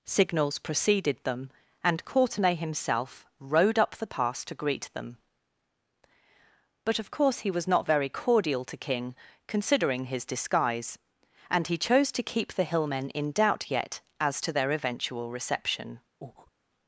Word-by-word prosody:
Signals 160 -7 +2
preceded 160 -1 +1
them, 130 +1 -4 0.3
and 170 -1 +2
Courtenay 210 -9 +3
himself 150 -6 -3
rode 160 +11 +3
up 220 - +4
the 225 - -6
Pass 125 0 -2
to - - -9
greet 145 -2 -3
them. 120 +1 -9 1.7
But 225 +1 +2
of 220 -3 -7
course 275 -4 +2
he 205 - -1
was 175 -1 -3
not 185 - +3
very 145 -3 +3
cordial 155 - +2
to - - -10
King, 125 -2 -4 0.3
considering 205 - +2
his 130 -2 -5
disguise; 120 -2 0 0.5
and 175 -2 +2
he 170 0 0
chose 260 - +4
to 245 - -1
keep 230 -1 -3
the 185 - +1
Hillmen 150 -4 -1
in 150 0 -3
doubt 215 +6 +2
yet - - -2 0.2
as 145 -2 +1
to 165 - -2
their 140 -1 +1
eventual 125 -4 -3
reception. 120 - -3
155 Hz, 145 wpm, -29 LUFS, 130-195 Hz, 1.7 s, up